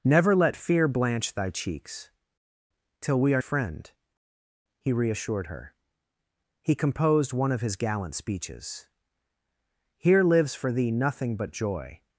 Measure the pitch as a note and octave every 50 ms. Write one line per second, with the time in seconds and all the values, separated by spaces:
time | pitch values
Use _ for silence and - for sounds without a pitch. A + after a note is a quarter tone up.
0 | _ C3 D3 E3 E3+ G3+ G3 F#3 E3+ D3+ - - - - E3+ E3+ D#3+ D3 B2+ B2+
1 | B2 A#2+ A#2+ A#2 - - - - G2 F#2+ - - - G2 E2 D2 _ - - -
2 | - _ _ _ _ _ _ _ _ _ _ _ _ _ _ _ _ _ _ _
3 | - - C#3 B2+ C3 C#3+ C3+ B2+ - - D3 C#3+ B2 F2 D#2 - - - _ _
4 | _ _ _ _ _ _ _ _ _ _ _ _ _ _ _ _ _ C3+ B2 A#2
5 | A#2+ A2+ G#2+ - - - A2 G2 F2+ D#2+ D#2+ C2 B1 - _ _ _ _ _ _
6 | _ _ _ _ _ _ _ _ _ _ _ _ _ - D3+ - D#3 C#3+ C3+ -
7 | D#3 D#3 D3+ D3+ C#3+ - B2+ B2 C3 C3+ C3 A2+ A#2+ A2+ G2 - A#2 A2 G#2+ G#2
8 | F#2+ D#2+ D2 - - - G2+ F2+ - - B1+ A#1 - - - - - _ _ _
9 | _ _ _ _ _ _ _ _ _ _ _ _ _ _ _ _ _ _ _ _
10 | - E3+ F#3+ G3 F#3+ F3 E3+ E3 D#3 C#3 - - - C3 A#2 B2+ B2 A#2 A2+ A#2
11 | C3 C#3+ - - C3+ A#2+ A2+ G2+ A2 E2+ - - A2+ G#2 F#2+ D#2+ C2 C2 - _
12 | _ _ _